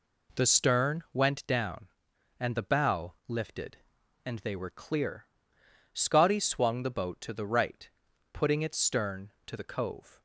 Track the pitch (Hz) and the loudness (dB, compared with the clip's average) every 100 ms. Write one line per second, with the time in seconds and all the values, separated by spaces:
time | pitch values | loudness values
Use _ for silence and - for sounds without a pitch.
0 | _ _ _ - 127 - 135 123 139 160 | _ _ _ 0 4 4 4 4 2 -2
1 | - 127 135 139 - 123 104 - - _ | -6 2 2 0 -2 0 0 -6 -14 _
2 | _ _ _ _ 123 117 101 143 143 90 | _ _ _ _ -2 -2 0 2 4 0
3 | 87 - - 117 107 - - - _ _ | -4 -14 -6 -4 -4 -8 -12 -14 _ _
4 | _ _ 131 117 110 98 90 - - 151 | _ _ -10 -6 -6 -6 -8 -10 -4 -2
5 | 120 - _ _ _ _ _ _ _ - | -2 -6 _ _ _ _ _ _ _ -6
6 | - 151 180 208 - - 120 123 127 113 | 4 6 6 4 -2 2 0 2 -4 -4
7 | 92 - - 104 104 117 101 - - _ | -6 -6 -10 -8 0 2 0 -4 -20 _
8 | _ _ _ - 147 147 156 - - 120 | _ _ _ -2 0 0 -2 -2 0 0
9 | 104 95 98 _ - 107 - - 107 - | -2 -6 -12 _ -14 -10 -6 -4 -4 -6
10 | - - | -16 -20